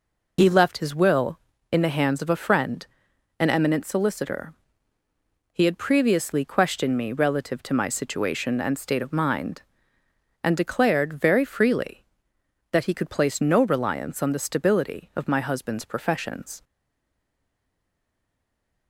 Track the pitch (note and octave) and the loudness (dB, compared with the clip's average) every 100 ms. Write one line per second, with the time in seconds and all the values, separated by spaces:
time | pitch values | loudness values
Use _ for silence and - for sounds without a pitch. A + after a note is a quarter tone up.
0 | _ _ _ - F#3+ F#3 F3 - D3+ D3+ | _ _ _ 4 6 6 4 0 -8 2
1 | F#3+ C#3+ B2 E3+ _ _ _ E3+ E3 D3 | 4 4 0 -8 _ _ _ 0 0 0
2 | C#3 C#3 D#3 E3+ - F#3+ B2+ A#2+ - _ | 0 0 -2 -4 2 2 2 -6 -12 _
3 | _ _ _ _ D#3+ D#3+ D#3 D#3 - F#3+ | _ _ _ _ 0 2 2 0 -2 -2
4 | G#3 - - G1+ G1+ _ _ _ _ _ | -2 -4 -8 -8 -10 _ _ _ _ _
5 | _ _ _ _ _ - E3+ E3+ - C#4 | _ _ _ _ _ 0 0 0 0 2
6 | B3 F3 - D3 C#3 - F#3 - C3+ B2+ | 4 2 0 -4 0 2 0 0 -2 0
7 | A#2 C3+ D3 C#3+ - B2+ - C3 F#2+ - | -2 0 0 0 -4 -10 -4 -2 -2 -4
8 | B2+ G2+ G2+ D#2+ - A#2+ G2+ C#3 - C3+ | -6 -2 -2 -2 -4 -2 -2 -6 -4 -4
9 | B2+ D#3 D#3 F#2 - - _ _ _ _ | -2 -2 0 -2 -6 -10 _ _ _ _
10 | _ _ _ _ F3 E3+ F3 - B3 D3 | _ _ _ _ -2 0 -2 2 2 2
11 | D3 D3+ D#3+ G#3 C#4 - A3+ A#3+ - - | 0 0 2 4 0 0 2 2 -4 -12
12 | _ _ _ _ _ _ _ E3 D3+ F3 | _ _ _ _ _ _ _ 0 0 -4
13 | E3 - C#3+ - D3 F3+ B3 C3+ A#2+ C#2+ | -4 0 0 2 4 4 4 2 0 -4
14 | C#2 - C#3 C#3 - D3+ F#3 G#3 - - | -6 -4 -2 -2 -4 0 2 2 -2 -8
15 | - - - C3+ C3+ C3 - A2 - A#2 | -8 -6 -2 -2 -2 -6 -4 -8 -6 -4
16 | - D#3+ - - - - _ _ _ _ | -2 -2 -6 -10 -14 -18 _ _ _ _
17 | _ _ _ _ _ _ _ _ _ _ | _ _ _ _ _ _ _ _ _ _
18 | _ _ _ _ _ _ _ _ | _ _ _ _ _ _ _ _